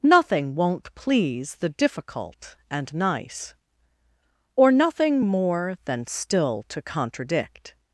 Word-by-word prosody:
Nothing 285 - +5
won't 175 +1 -1
please 155 - -1
the 170 - -3
difficult 290 - -4
and 140 -1 -6
nice, 190 +4 -3 1.0
Or 265 0 +8
nothing 305 0 +4
more 185 -4 0
than 120 -3 -5
still 135 - -1
to - - -8
contradict. - - -5
180 Hz, 105 wpm, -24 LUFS, -, 1.0 s, Or